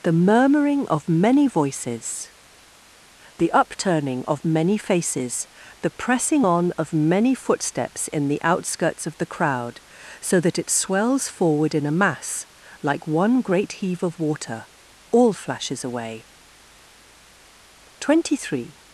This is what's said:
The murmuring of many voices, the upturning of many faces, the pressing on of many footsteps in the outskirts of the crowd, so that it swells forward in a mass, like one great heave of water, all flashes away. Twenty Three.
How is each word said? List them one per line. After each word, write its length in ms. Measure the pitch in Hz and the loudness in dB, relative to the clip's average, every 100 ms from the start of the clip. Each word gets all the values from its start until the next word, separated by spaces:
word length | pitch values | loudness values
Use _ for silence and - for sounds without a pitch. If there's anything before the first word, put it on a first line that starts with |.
The 100 | 185 | 2
murmuring 720 | 165 180 226 269 294 285 285 - | 4 6 6 6 4 2 0 0
of 200 | 156 - | -2 0
many 380 | 165 208 277 | 2 4 4
voices, 880 | 277 170 143 - 123 117 - - - - - - - - - - - - - - | 4 2 -2 -4 -8 -8 -8 -12 -14 -20 -20 -20 -20 -20 -20 -20 -20 -20 -20 -2
the 140 | 170 | 2
upturning 760 | 254 - - 202 160 143 127 | 4 2 -2 0 0 0 -4
of 180 | - 147 | -4 -2
many 320 | 165 160 170 | 0 2 2
faces, 720 | 208 - 180 - 143 123 - - - - - | 0 0 0 0 -4 -4 -6 -10 -16 -20 -6
the 100 | 170 | -6
pressing 520 | - - 247 - 294 | -4 -2 0 2 2
on 300 | 185 170 175 - | 4 4 2 -2
of 160 | 160 | -2
many 400 | 160 156 185 247 | 2 2 4 2
footsteps 760 | 254 - - - - - - - | 0 0 -2 -2 -4 -6 -6 -6
in 200 | 151 143 | -2 -2
the 120 | 147 | 0
outskirts 640 | 165 180 - - 170 - 170 | 0 0 -2 -2 -2 -2 -10
of 120 | - | -8
the 80 | 160 | -8
crowd, 560 | - 160 127 120 - - - - - | -2 -2 0 -6 -10 -20 -20 -20 -12
so 180 | - 185 | 0 2
that 180 | 170 175 | 2 -2
it 120 | - | -2
swells 580 | - - 190 226 269 - | -4 0 0 2 0 -4
forward 460 | - 175 151 156 | 0 2 2 2
in 100 | 156 | 0
a 80 | 147 | 0
mass, 540 | 160 180 127 - - - - - - | 2 0 0 -8 -10 -12 -20 -20 -6
like 240 | 147 147 - | -4 -4 -2
one 360 | 156 202 254 | 0 2 2
great 420 | 214 185 185 - | 2 0 -2 -6
heave 180 | 190 175 | -6 -4
of 160 | 180 160 | -4 -2
water, 500 | 151 156 - 113 - - - - - | -4 -4 -8 -10 -12 -20 -20 -20 0
all 220 | 233 240 | 4 4
flashes 500 | 185 - 123 - 131 | 2 -8 -8 -6 -8
away. 420 | 127 120 113 110 - - - - - - - - - - - - - - - - - - | -6 -6 -8 -12 -16 -20 -20 -20 -20 -20 -20 -20 -20 -20 -20 -20 -20 -20 -20 -20 -20 -8
Twenty 360 | - 320 - 294 | 2 2 2 -4
Three. 440 | - 131 117 - - | -4 -6 -6 -16 -20